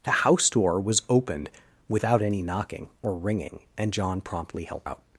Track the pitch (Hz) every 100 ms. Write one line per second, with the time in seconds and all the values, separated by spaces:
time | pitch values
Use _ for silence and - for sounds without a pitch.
0 | - - - 180 - 120 92 90 98 110
1 | - 123 127 76 73 - _ _ - 107
2 | 113 117 104 101 87 92 107 - - _
3 | 107 90 95 107 73 - _ - 107 104
4 | 92 92 - 87 82 85 82 - 71 -
5 | _